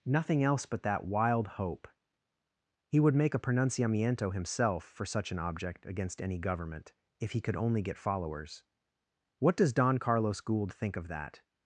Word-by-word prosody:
Nothing 155 +2 +2
else 140 -1 +3
but 115 - -6
that 100 -3 -1
wild 110 +3 +2
hope! 95 -3 -6 1.0
He 150 - +5
would 150 -1 +7
make 145 0 +3
a - - +1
pronunciamiento 120 -4 +1
himself 90 -4 0
for - - -9
such - - -3
an 90 - -4
object 85 +1 -6
against 95 -1 -6
any 95 -1 -4
Government 85 -4 -5 0.3
if 115 +1 -5
he 115 - -1
could - - -2
only 115 -2 +1
get 95 - -6
followers! 80 -7 -5 0.7
What 175 +7 +5
does 170 - +4
Don 130 +1 +4
Carlos 110 -4 +1
Gould 105 -4 -1
think 110 -5 -4
of 85 -2 -7
that? 75 -3 -9
110 Hz, 170 wpm, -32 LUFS, 90-125 Hz, 1.0 s, would